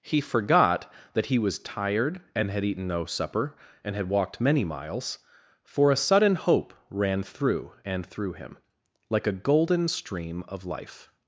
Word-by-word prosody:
He 155 - +1
forgot 120 -6 +4 0.2
that - - 0
he 130 - +3
was 100 -7 0
tired 110 - -2
and 105 -3 0
had 100 0 -2
eaten 95 -2 -2
no 85 -2 -2
supper, - - -3 0.3
and 105 -1 -5
had 100 -3 -3
walked 100 +2 0
many 140 -1 +4
miles, 75 -2 -5 0.4
for 145 0 +4
a 135 - +4
sudden 195 +8 +6
hope 165 - +2 0.2
ran 100 -1 0
through 95 - -2
and 95 -3 -4
through 100 -2 -6
him, - - -14 0.5
like 110 -1 0
a 105 - +2
golden 160 - +3
stream 90 - -4
of 95 -1 -10
life. 90 - -9
100 Hz, 165 wpm, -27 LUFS, 95-140 Hz, 0.5 s, sudden